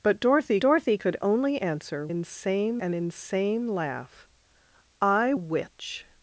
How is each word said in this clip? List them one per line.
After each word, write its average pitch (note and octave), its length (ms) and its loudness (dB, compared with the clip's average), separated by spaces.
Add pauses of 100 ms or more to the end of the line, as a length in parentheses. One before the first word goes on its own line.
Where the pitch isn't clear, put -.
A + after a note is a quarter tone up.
But G#3 160 2
Dorothy B3 420 4
Dorothy C4 400 4
could F#3 240 -2
only C4 400 2
answer D3+ 500 -4
insane G3 720 -2
an F3+ 160 -2
insane G3 720 -2
laugh D3 600 -6 (760)
"I G#3+ 320 4
witch." - 720 -4 (160)